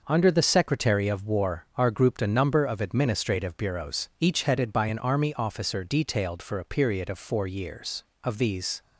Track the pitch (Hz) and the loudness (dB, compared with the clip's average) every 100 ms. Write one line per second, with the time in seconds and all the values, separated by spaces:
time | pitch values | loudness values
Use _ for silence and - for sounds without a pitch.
0 | - 160 185 165 - 185 - 131 120 101 | 2 4 6 4 4 4 2 2 4 4
1 | 101 101 104 107 95 82 - - 123 107 | 2 -2 0 0 0 -2 -8 0 0 4
2 | 127 - 101 113 139 151 139 104 101 117 | 2 4 0 2 2 2 0 -2 -2 0
3 | 139 101 - 95 92 - 101 87 76 - | 2 0 0 -2 -2 -4 -4 -4 -6 -8
4 | - _ 170 - - 131 117 113 107 113 | -8 _ 0 0 0 0 0 0 0 -2
5 | 123 139 151 147 110 - - 101 90 147 | 0 0 0 -2 -4 -4 -4 -4 0 0
6 | 156 113 92 87 - 98 - - 131 95 | 0 -2 -2 -6 -6 -8 -4 0 0 0
7 | 90 92 - 110 95 95 87 - - - | -4 -8 -4 -4 -2 -4 -8 -8 -10 -12
8 | _ _ 123 107 120 92 - - _ | _ _ -6 -2 -2 -2 -6 -8 _